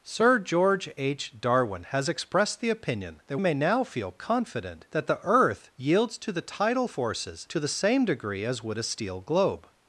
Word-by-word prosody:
Sir 245 +3 +5
George 185 0 +2
H. 135 -3 -4
Darwin 120 -6 +1
has 135 - -2
expressed 210 +4 +1
the 230 -2 +1
opinion 100 - -5
that 140 - -4
may 180 -4 +2
now 170 - +3
feel - - -6
confident 205 - -4
that - - -2
the - - +1
Earth - - +4
yields 210 - +2
to 220 -2 -6
the 165 - -3
tidal 235 +4 0
forces 110 - -5
to 170 - -2
the 145 -2 -2
same 230 - +3
degree 105 - -2
as 125 -1 -3
would 110 0 -5
a - - -3
steel 105 -5 -4
globe. 170 - +1
150 Hz, 180 wpm, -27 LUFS, -, -, Sir